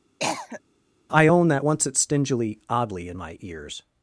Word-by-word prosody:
I 155 0 +6
own 170 +2 +5
that 140 -3 0
once 155 0 0
it 135 -1 -7
stingily 130 -8 -1
oddly 105 -7 -4
in 90 0 -14
my 85 -3 -14
ears. 80 -6 -14
120 Hz, 150 wpm, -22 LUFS, 90-150 Hz, -, I